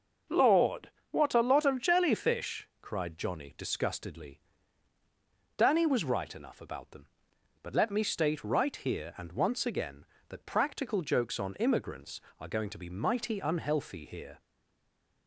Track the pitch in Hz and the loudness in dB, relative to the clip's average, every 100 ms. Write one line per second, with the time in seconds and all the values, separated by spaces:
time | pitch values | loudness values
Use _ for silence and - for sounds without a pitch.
0 | _ _ _ 294 262 190 120 87 - _ | _ _ _ 4 8 8 6 0 -10 _
1 | _ 285 294 240 240 285 294 262 - 359 | _ 2 4 4 6 4 4 0 2 4
2 | 349 220 165 104 - - - _ - 104 | 4 2 2 0 -2 -8 -12 _ -6 -2
3 | 87 82 104 87 71 - 98 - 110 - | -2 -2 -4 -4 -8 -10 -8 -2 -2 -2
4 | 101 80 73 69 _ _ _ _ _ _ | -10 -10 -14 -14 _ _ _ _ _ _
5 | _ _ _ _ _ - 233 320 330 254 | _ _ _ _ _ 2 4 6 4 2
6 | 147 107 76 82 69 - - 71 64 73 | 2 0 -2 -10 -14 -14 -8 -8 -8 -18
7 | 71 _ _ _ _ _ 87 117 220 202 | -20 _ _ _ _ _ -2 0 0 0
8 | 214 - 151 151 104 143 277 - - 90 | -2 0 0 0 0 0 0 -2 -2 -2
9 | 78 - 85 90 185 247 247 151 78 69 | -4 -8 -8 0 0 0 -2 -2 -4 -8
10 | - _ _ - - 208 294 - 254 196 | -20 _ _ -14 -2 0 0 -2 -4 -2
11 | 156 135 - - 98 - 247 185 - 67 | 2 0 0 -4 -4 -2 0 0 -2 -10
12 | 71 - - _ 87 110 107 85 87 92 | -12 -16 -16 _ -6 -4 -4 -6 -8 -2
13 | 151 240 - 214 147 170 127 151 - 82 | 0 0 -2 -4 -2 -2 0 -2 -2 -12
14 | 73 87 71 73 _ _ _ _ _ _ | -10 -10 -10 -14 _ _ _ _ _ _
15 | _ _ | _ _